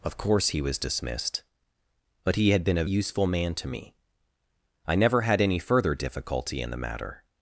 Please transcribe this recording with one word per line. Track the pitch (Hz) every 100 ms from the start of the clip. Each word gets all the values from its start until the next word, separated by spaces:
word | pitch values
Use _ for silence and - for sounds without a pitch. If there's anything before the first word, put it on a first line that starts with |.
Of | 82 -
course | 101 104 -
he | 80
was | 69 67
dismissed; | 65 - 60 58 - - _ _ _ _ _ _ _ _
but | -
he | 98 104
had | 98
been | 87 85
a |
useful | 85 98 101 - 95
man | 90 85 82
to | 73
me. | 60 - _ _ _ _ _ _ _ _ _ -
I | 87
never | 113 123
had | 113 101
any | 101 90
further | - 127 92 71
difficulty | 67 67 - 65 - 67
in | 60
the | 60
matter. | 58 57 - - _ _